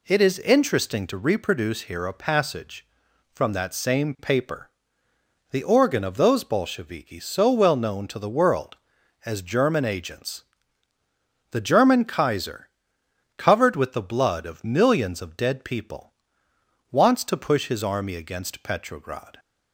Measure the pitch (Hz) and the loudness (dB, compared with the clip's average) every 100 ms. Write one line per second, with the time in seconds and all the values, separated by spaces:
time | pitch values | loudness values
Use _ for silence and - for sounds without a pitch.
0 | - 196 190 185 - 277 277 139 - 107 | 0 4 4 2 2 2 4 0 0 -4
1 | 95 95 123 220 - 151 110 113 - 87 | -4 -4 -2 0 0 0 -2 -4 -6 -6
2 | 90 - - 151 143 85 82 - _ _ | -6 -6 0 0 0 -10 -14 -20 _ _
3 | _ _ _ - 123 95 92 - - 131 | _ _ _ -4 -2 -2 -4 -4 -2 0
4 | 151 131 - 135 - - - _ _ _ | -2 -4 -2 -2 -2 -14 -14 _ _ _
5 | _ _ _ _ _ 135 - 240 247 123 | _ _ _ _ _ -6 2 2 4 0
6 | 95 95 196 269 - 104 87 - 82 85 | -4 2 2 2 -2 -4 -4 -10 -12 -16
7 | - 85 - - 226 247 190 139 113 98 | -16 -16 -8 0 2 4 4 2 -2 -4
8 | 101 110 104 127 175 95 - - _ _ | -8 -8 -6 0 2 2 -4 -20 _ _
9 | _ _ - 104 90 117 143 160 120 98 | _ _ -8 -8 -2 0 2 0 -2 -4
10 | - - - - _ _ _ _ _ _ | -8 -14 -14 -14 _ _ _ _ _ _
11 | _ _ _ _ _ 117 101 180 262 254 | _ _ _ _ _ -8 4 6 6 6
12 | 226 - 139 101 80 - _ _ _ _ | 2 0 0 0 -6 -12 _ _ _ _
13 | _ _ _ - - 214 247 151 131 123 | _ _ _ 2 6 6 6 2 -2 -2
14 | 95 120 127 85 80 82 110 135 254 202 | -4 0 0 0 -8 -10 -4 2 4 4
15 | 95 87 85 80 120 135 - 120 - 69 | 0 -6 -12 -4 -4 -4 -6 -8 -8 -16
16 | - _ _ _ _ _ _ _ _ 127 | -16 _ _ _ _ _ _ _ _ 4
17 | 208 247 - 180 - 147 - 117 104 101 | 4 4 -4 -6 0 0 0 -4 -2 -4
18 | 98 85 80 90 92 - - 92 - 78 | -4 -8 -8 -8 -8 -12 -8 -8 -8 -16
19 | - 73 - - _ _ _ | -12 -14 -14 -20 _ _ _